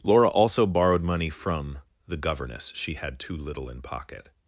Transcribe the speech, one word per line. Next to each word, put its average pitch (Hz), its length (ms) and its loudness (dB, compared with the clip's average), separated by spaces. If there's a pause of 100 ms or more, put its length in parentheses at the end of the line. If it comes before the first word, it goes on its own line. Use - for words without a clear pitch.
Laura 110 260 6
also 110 380 4
borrowed 90 360 4
money 85 260 0
from 73 520 -6 (280)
the 87 80 -6
governess 71 580 -6
she - 200 -6
had 71 260 -8
too - 160 -8
little 71 340 -8
in 62 120 -12
pocket. - 480 -12 (180)